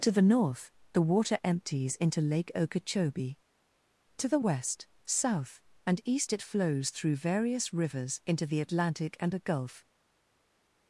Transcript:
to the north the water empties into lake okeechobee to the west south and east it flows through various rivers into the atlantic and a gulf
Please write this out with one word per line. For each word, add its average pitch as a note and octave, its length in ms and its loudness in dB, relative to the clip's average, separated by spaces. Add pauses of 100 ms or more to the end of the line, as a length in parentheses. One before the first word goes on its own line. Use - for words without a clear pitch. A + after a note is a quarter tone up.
to - 80 2
the G3+ 140 4
north G3 480 4 (220)
the F3 80 4
water G3+ 420 2
empties C#3+ 540 -2
into E3 240 2
lake D3+ 340 0
okeechobee D#3 840 -2 (800)
to C4+ 100 -2
the D4 120 2
west F3 500 -2 (160)
south - 580 -2 (240)
and F3+ 200 2
east C4 260 -2
it G#3 100 -2
flows D3+ 480 0
through D3+ 280 0
various A3 560 -2
rivers C#3 520 -4
into E3+ 200 0
the D3+ 160 0
atlantic E3 580 -2
and F3+ 140 0
a F#3 60 -4
gulf C3+ 460 -4 (1040)